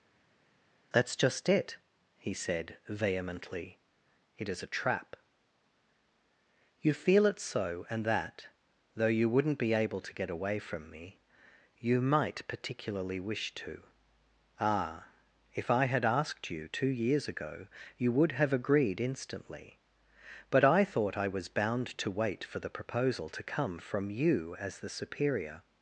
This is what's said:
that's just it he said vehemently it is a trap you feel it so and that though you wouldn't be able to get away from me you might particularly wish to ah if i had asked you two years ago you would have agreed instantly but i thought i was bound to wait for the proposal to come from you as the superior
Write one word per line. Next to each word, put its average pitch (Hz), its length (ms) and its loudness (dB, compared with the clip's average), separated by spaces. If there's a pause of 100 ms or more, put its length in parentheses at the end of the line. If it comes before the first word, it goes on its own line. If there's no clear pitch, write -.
(920)
that's - 240 4
just - 320 2
it - 300 2 (400)
he 98 160 -4
said - 420 -4 (100)
vehemently 92 920 -4 (600)
it 101 100 -4
is 92 140 -4
a - 100 -10
trap - 440 -2 (1700)
you 151 80 6
feel 196 340 6
it 196 120 2
so 90 500 -4
and 113 160 -4
that 101 440 -2 (480)
though 113 180 2
you 113 140 4
wouldn't 139 300 2
be 113 140 2
able 110 280 2
to - 140 -14
get 92 140 -4
away 95 300 -2
from 80 320 -10
me 82 260 -16 (640)
you 123 220 2
might 135 480 2
particularly 95 720 -6
wish 104 340 -6
to - 300 -12 (760)
ah 92 480 0 (480)
if - 160 -4
i 127 140 4
had 123 200 0
asked 123 460 0
you 78 160 -6
two 135 240 -2
years 127 380 0
ago 82 400 -8 (280)
you 123 140 2
would 143 220 4
have 135 200 2
agreed 127 460 2
instantly 98 800 -8 (720)
but 135 140 8
i 170 180 8
thought 107 340 0
i 98 120 0
was 95 180 -4
bound 113 400 0 (120)
to 107 120 -2
wait 92 320 -2
for - 160 -8
the 85 120 -6
proposal 117 580 -2
to - 160 -10
come 98 340 -2
from 101 320 -4
you 104 480 0
as 98 220 -8
the 98 80 -8
superior 92 720 -4 (200)